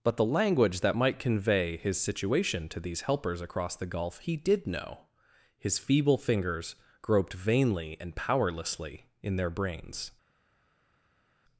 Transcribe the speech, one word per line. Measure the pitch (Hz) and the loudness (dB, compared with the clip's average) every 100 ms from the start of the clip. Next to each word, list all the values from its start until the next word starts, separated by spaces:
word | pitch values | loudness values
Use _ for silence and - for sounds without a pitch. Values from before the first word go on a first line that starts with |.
But | 120 113 | 0 2
the | |
language | 110 156 214 160 107 90 | 2 4 4 6 4 4
that | 101 | 0
might | 104 131 127 | 4 2 2
convey | 123 110 104 98 85 82 | 0 2 4 2 2 -2
his | 101 90 | -2 -2
situation | - - 98 143 202 90 80 | -2 -2 0 0 0 -4 -6
to | - | -6
these | 87 85 | -6 -6
helpers | - 139 90 87 | -2 -2 -2 -6
across | 87 95 87 - | -6 -4 -6 -6
the | 90 | -6
gulf | 87 87 - | -4 -6 -6
he | - 160 | -6 -4
did | 190 202 - | 0 0 0
know; | 85 - - _ _ _ _ _ _ | -6 -8 -16 _ _ _ _ _ _
his | 104 - | -4 -4
feeble | - 143 143 131 | 2 2 4 2
fingers | - 107 90 82 - - _ _ | 2 0 0 -4 -8 -16 _ _
groped | - 104 92 | 2 2 2
vainly | 90 101 123 131 92 80 78 | -4 2 4 4 0 -4 -10
and | 87 - | -10 -8
powerlessly | - 135 98 82 - - 78 69 _ _ | -2 0 0 -2 -8 -6 -8 -10 _ _
in | 104 92 | -4 -2
their | 87 | -2
brains. | 85 98 82 - - - _ _ _ _ _ _ _ _ _ _ _ _ _ _ | -2 -4 -6 -12 -12 -12 _ _ _ _ _ _ _ _ _ _ _ _ _ _